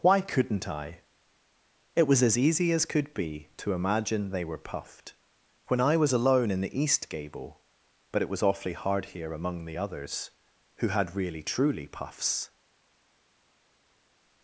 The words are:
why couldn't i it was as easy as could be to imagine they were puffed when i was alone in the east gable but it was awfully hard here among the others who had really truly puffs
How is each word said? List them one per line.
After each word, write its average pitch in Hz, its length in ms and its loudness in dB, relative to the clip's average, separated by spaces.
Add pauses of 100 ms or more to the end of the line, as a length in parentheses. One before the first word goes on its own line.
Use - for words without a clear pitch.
why 190 200 6
couldn't - 460 0
i 76 340 -8 (920)
it 165 120 6
was 131 160 6
as 117 120 4
easy 165 360 2
as 165 140 0
could 147 280 -2
be 78 440 -6
to - 160 -2
imagine 101 580 0
they 92 120 -2
were 80 140 -6
puffed - 560 -12 (540)
when 123 120 2
i 139 160 4
was 156 160 4
alone 123 380 4
in 95 120 0
the - 160 -4
east 143 300 0
gable 73 540 -10 (500)
but 101 120 0
it 82 60 -4
was 95 120 -2
awfully 98 320 0
hard 98 320 -2
here 80 260 -8
among 85 340 -6
the 82 120 -8
others 85 540 -8 (460)
who 113 120 0
had 95 260 0
really 87 280 -4
truly 120 440 -2
puffs - 640 -6 (2000)